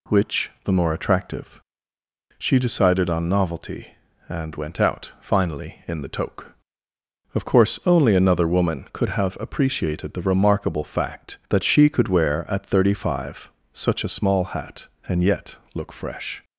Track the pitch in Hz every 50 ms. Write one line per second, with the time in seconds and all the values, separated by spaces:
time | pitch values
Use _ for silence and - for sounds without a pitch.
0 | _ - 107 101 101 - - - - - _ _ _ - 95 92 87 82 80 80
1 | - - 98 92 - - - - - - - - _ _ _ _ _ _ _ _
2 | _ _ _ _ _ _ _ _ - - 135 127 127 117 - - 107 92 90 92
3 | 90 87 82 82 85 85 95 101 98 82 85 80 - - 85 - - - _ _
4 | _ _ _ _ _ - 90 82 80 78 76 - 76 76 80 - 107 87 - -
5 | - - - _ - - 107 98 92 85 78 71 78 80 - - - - 85 78
6 | 69 65 - - 87 - _ - - - _ _ _ _ _ _ _ _ _ _
7 | _ _ _ _ _ _ _ - - - - 127 110 - - - _ 175 175 170
8 | 147 117 98 92 92 95 90 87 85 82 87 90 87 85 80 65 - - - -
9 | 127 104 90 120 98 92 - - 113 - - - 139 131 - - - 78 76 -
10 | - 92 - 92 85 95 92 95 98 104 101 101 - 95 80 82 76 - - -
11 | 78 - - - _ - - _ _ _ - 98 - - - 147 147 147 - -
12 | 107 90 92 87 80 73 73 82 - - 98 95 - - - 95 95 98 101 -
13 | - 85 69 67 69 - - - - - _ _ _ _ _ - - 120 107 -
14 | - 98 - - - 98 98 95 90 - - 78 67 - - - - _ _ _
15 | _ - 90 87 87 98 92 - - - - - _ _ _ 85 78 - - -
16 | - 67 62 - - - - - _ _ _